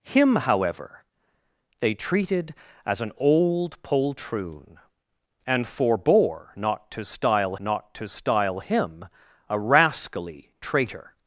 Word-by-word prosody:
Him, 270 -2 +5
however, 95 - -1 0.8
they 110 - +1
treated 180 - -2 0.3
as 100 +3 -2
an 110 -2 -5
old 175 +4 +2
poltroon; 115 - -4 0.7
and 125 -1 +1
forbore 115 -5 +2
not 105 +1 -4
to 110 -2 -8
style 100 -3 0
not 105 +1 -5
to 110 - -9
style 100 -2 -1
him 85 -3 -2 0.4
a 105 0 -1
rascally 105 - +2
traitor. - - -3
110 Hz, 105 wpm, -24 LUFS, 100-145 Hz, 0.8 s, Him